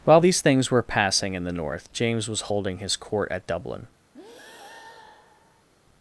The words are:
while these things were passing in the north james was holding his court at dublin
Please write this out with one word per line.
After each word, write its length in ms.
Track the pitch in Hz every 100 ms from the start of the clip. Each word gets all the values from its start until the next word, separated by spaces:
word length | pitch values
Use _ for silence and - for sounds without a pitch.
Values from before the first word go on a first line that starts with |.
while 180 | - 160
these 200 | 175 175
things 320 | 156 131 123
were 140 | 127
passing 500 | - 120 98 - 101
in 100 | 92
the 80 | 87
north 380 | 87 76 76 -
james 360 | - 117 117 107
was 260 | 107 -
holding 280 | 104 98 92
his 180 | 98 -
court 320 | - 107 -
at 160 | 92 -
dublin 400 | 87 - 58 - _ _ 269 403 - - - - - 906 906 855 - _ _ _ _ _ _ _ _